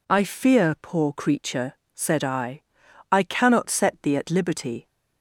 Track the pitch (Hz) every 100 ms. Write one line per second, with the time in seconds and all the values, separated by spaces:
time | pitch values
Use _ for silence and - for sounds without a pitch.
0 | - 190 196 - 262 254 165 151 - 170
1 | 147 - - 143 - 131 127 _ _ -
2 | - 151 139 131 120 143 _ _ _ -
3 | _ 196 185 - 247 233 - - 196 -
4 | 151 139 - 170 180 156 127 117 _ _
5 | _ _